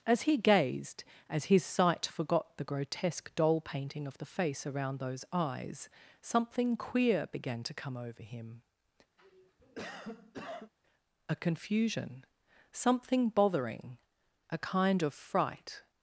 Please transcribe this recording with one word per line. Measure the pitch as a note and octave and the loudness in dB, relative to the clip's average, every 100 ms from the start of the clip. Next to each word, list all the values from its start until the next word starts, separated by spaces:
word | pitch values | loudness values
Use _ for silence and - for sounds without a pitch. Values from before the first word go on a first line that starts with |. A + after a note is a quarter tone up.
As | - A#3 | 4 2
he | - D4 | 4 4
gazed, | G3+ G3 C3 C#3+ C#3 - - - _ | 6 6 4 -2 -8 -14 -20 -20 _
as | D#3 | -4
his | - F#3+ | 6 6
sight | - - F3+ D#3+ - | 6 4 4 4 -4
forgot | - - E3+ - - | -4 0 0 0 -10
the | |
grotesque | D3 C#3 C#3+ - F3+ - - - | -4 -4 -4 -2 -2 -4 -8 2
doll | D#3+ D#3+ | 4 4
painting | - C#3 C#3 D3+ C#3+ | 0 -6 -6 -8 -10
of | - | -8
the | C#3+ | -8
face | - E3+ C3+ D3+ | -2 -2 -2 -6
around | C3+ C3+ C3+ | -4 -4 -4
those | C3 B2+ - | -6 -8 -4
eyes, | F3+ D3+ B2 - - - - - _ | -2 -2 -4 -10 -12 -16 -20 -20 _
something | - A#3 A#3 - B3 A#3 | -2 0 0 -2 0 -2
queer | - B3+ B3 F3+ - | 0 2 4 2 -2
began | C#3 C3+ A#2 | -6 -6 -6
to | A#2 | -8
come | D3+ C#3 B2+ | -8 -8 -8
over | A#2+ A#2 | -10 -12
him. | A2 A#2 A2+ A#2 _ _ _ _ _ _ - - _ _ _ - - - A3 A3 - - D4 - A3 _ _ _ _ _ - | -14 -12 -12 -16 _ _ _ _ _ _ -20 -20 _ _ _ -12 -12 -12 -14 -14 -14 -14 -10 -12 -14 _ _ _ _ _ -8
A | D#3 | -4
confusion. | F3+ D#3+ - G#3+ A3+ B2+ B2 B2+ - _ _ _ _ | -2 -4 -2 0 0 -2 -8 -14 -20 _ _ _ _
Something | - B3 B3+ - B3+ A#3+ | -2 2 2 2 0 2
bothering. | G#3 G3+ E3+ A#2 A#2+ A#2+ B2 _ _ _ _ _ | 4 4 4 -2 -6 -12 -18 _ _ _ _ _
A | - | -8
kind | - F#3 F#3+ F#3+ | -2 2 4 4
of | D3+ | 0
fright. | - - F#3 C3+ - - - _ _ | -2 -2 0 0 -4 -16 -18 _ _